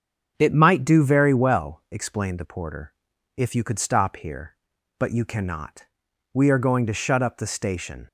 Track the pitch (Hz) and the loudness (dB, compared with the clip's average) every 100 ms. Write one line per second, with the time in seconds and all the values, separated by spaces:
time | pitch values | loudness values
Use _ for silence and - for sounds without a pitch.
0 | _ _ _ _ 151 147 160 190 131 160 | _ _ _ _ 2 6 6 6 4 4
1 | 139 143 143 131 131 110 76 80 _ 113 | 6 4 4 4 2 0 -2 -14 _ -12
2 | - 107 95 90 80 - 82 73 73 _ | -8 -4 -4 -4 -8 -10 -10 -12 -16 _
3 | _ _ _ - 123 120 113 104 - 117 | _ _ _ -6 -4 -4 -4 -6 0 0
4 | 95 - 80 67 73 _ _ _ _ _ | 0 -4 -12 -12 -14 _ _ _ _ _
5 | 127 117 113 110 92 80 71 - _ _ | -4 -2 -4 -4 -6 -8 -12 -18 _ _
6 | _ _ _ 127 143 135 127 127 113 107 | _ _ _ 0 2 2 2 0 -2 -4
7 | - 127 123 - 107 - 107 92 - 65 | -2 0 -2 -4 -10 -6 -6 -6 -8 -16
8 | 58 | -16